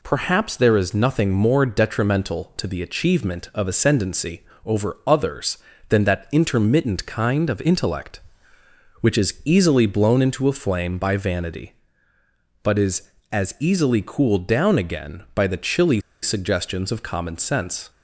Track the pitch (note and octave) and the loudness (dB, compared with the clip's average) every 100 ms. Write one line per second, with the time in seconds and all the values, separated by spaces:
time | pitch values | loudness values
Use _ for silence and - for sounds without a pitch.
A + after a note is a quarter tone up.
0 | - C#3 - F#3 G#3+ - A#2+ G#2+ F2+ G#2 | -2 -4 0 -2 -2 2 4 4 2 0
1 | B2 - G2 F#2+ A2+ C3+ C3+ G#2+ A2 - | 0 2 0 2 4 4 2 2 0 2
2 | G2+ G2 F#2+ F2 - - F#2+ F2+ E2+ - | 2 0 0 -6 -8 -10 -8 -6 -6 -2
3 | E3+ F3 G#2+ F2 - - F#2+ - C#3+ C#3+ | 2 2 0 -6 -8 -4 -4 0 2 2
4 | F#2 F2 - E2 - - - G#2+ G2+ - | 0 -4 -8 -10 -18 -14 -4 -2 -2 -6
5 | - D3+ E2+ C#2 - - - - - G#2+ | 0 0 0 -4 -8 -8 -16 -20 0 2
6 | G2+ G2 - D#3 E3 B2 G#2 D3+ B2 F#2 | 4 0 0 0 2 2 4 2 0 -6
7 | - - A2+ C#3+ D#3+ G#2 - F3+ G2+ D2 | -6 -4 0 0 -2 0 0 2 0 -4
8 | - - - _ _ _ _ _ _ _ | -10 -20 -20 _ _ _ _ _ _ _
9 | A#2 - F#2+ - C#3 F#3 F3 C3 A2 G2+ | 0 2 0 -2 2 4 4 4 2 2
10 | G#2 B2+ C3 - C3+ C3+ - F2+ F2 F2+ | 2 4 2 0 -2 -2 -4 -2 -2 -2
11 | F#2+ G2 G2 F2 E2+ D#2+ - _ _ _ | -2 -2 -2 -4 -6 -10 -16 _ _ _
12 | _ _ _ _ _ _ G#2 G#2 G2+ F#2 | _ _ _ _ _ _ 0 2 0 -2
13 | - _ _ G#2+ F#2+ - D#3+ F#3+ C#3+ A#2 | -10 _ _ -4 -4 -2 -2 2 2 2
14 | - - C3 G2+ F2+ A#2 G3 D#3+ E2+ E2 | -2 -2 2 0 0 2 2 2 0 -6
15 | D2 E2 - - G2 F#2 - - F3 A2 | -10 -14 -8 -2 0 -2 -4 0 2 2
16 | - _ - G#2 F#2 F#2 - F#2 F#2+ A2+ | -2 _ -6 -4 -2 -2 -2 -6 -4 -6
17 | - F2 E2+ E2 - C#3 F2+ - - _ | -6 -6 -6 -8 -4 -4 -4 -10 -14 _